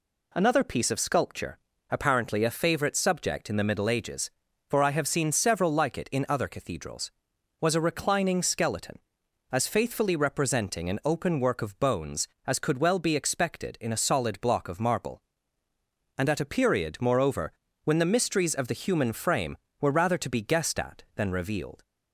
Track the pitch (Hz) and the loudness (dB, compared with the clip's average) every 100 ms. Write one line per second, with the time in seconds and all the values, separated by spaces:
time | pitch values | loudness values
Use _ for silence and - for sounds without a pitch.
0 | _ _ _ - 220 277 262 127 - 107 | _ _ _ 2 4 4 2 0 0 -2
1 | - 175 143 - 65 - _ _ _ 123 | 2 2 2 -4 -8 -10 _ _ _ 0
2 | 147 127 110 107 113 - 175 160 143 - | 2 2 2 0 0 0 0 0 0 0
3 | 202 170 - 71 - 104 104 104 104 120 | 0 0 -2 -4 -2 0 0 0 0 -2
4 | 87 65 - _ _ _ _ 143 143 143 | -4 -8 -8 _ _ _ _ 2 2 2
5 | 143 170 156 - 226 214 175 151 143 85 | -2 0 0 2 2 2 2 2 0 -2
6 | - 135 139 139 98 98 - 82 - 60 | -4 -4 0 -2 -2 -6 -10 -10 -10 -10
7 | - _ _ _ _ _ 160 160 165 160 | -12 _ _ _ _ _ 0 2 0 0
8 | - 196 190 180 - - 160 87 - - | 0 2 2 0 0 0 -2 -2 -8 -18
9 | _ _ _ _ _ 127 - 214 240 - | _ _ _ _ _ -2 0 0 0 0
10 | 208 165 143 - 135 127 98 87 87 98 | 0 2 0 0 0 2 0 -4 -4 -2
11 | 143 160 185 156 123 120 107 - 139 101 | 0 0 0 2 0 0 -6 -2 0 0
12 | 73 76 - _ - 127 - 131 165 190 | -4 -6 -8 _ -4 -2 -2 0 0 2
13 | 165 147 - - 170 - - - 113 113 | 0 0 -2 -2 -4 -4 -12 -8 -4 -2
14 | - 147 120 - 120 101 - 87 117 113 | 2 2 0 -2 0 0 -2 -4 0 0
15 | 67 64 _ _ _ _ _ _ _ _ | -4 -12 _ _ _ _ _ _ _ _
16 | _ - 170 147 143 - 254 127 80 - | _ -2 0 0 -2 2 2 2 0 -2
17 | 123 123 139 98 76 _ _ _ - 156 | 2 4 2 0 -6 _ _ _ 0 2
18 | 170 233 - 208 170 135 123 117 - 170 | 4 2 2 0 0 -2 -4 -4 -2 0
19 | 123 107 - 147 78 - _ _ 143 147 | 0 0 -2 0 -2 -8 _ _ 2 2
20 | 180 175 131 120 104 160 - - 67 - | 2 0 0 -4 0 0 0 -4 -6 -12
21 | - - 101 90 87 104 64 - _ _ | -14 -4 -2 -2 -2 -4 -6 -14 _ _
22 | _ | _